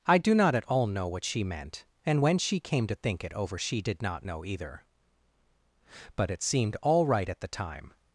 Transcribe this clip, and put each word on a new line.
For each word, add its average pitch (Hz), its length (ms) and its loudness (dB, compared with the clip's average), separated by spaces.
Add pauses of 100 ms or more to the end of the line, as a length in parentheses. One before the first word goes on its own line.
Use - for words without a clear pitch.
I 175 100 8
do 214 160 4
not 196 220 6
at 113 100 0
all 127 220 2
know 98 200 -2
what 87 160 -4
she 113 200 -2
meant, 80 420 -6 (180)
and 151 200 4
when 165 180 4
she 185 220 -2
came 123 260 0
to 101 80 -2
think 101 300 -4
it - 80 -8
over 95 260 -4
she - 220 -2
did 95 200 -4
not 90 260 -6
know 82 200 -8
either. 87 400 -8 (1300)
But 95 140 0
it 92 120 -6
seemed 117 400 0
all 160 240 4
right 110 220 0
at 90 120 -8
the - 80 -8
time. 76 460 -10 (200)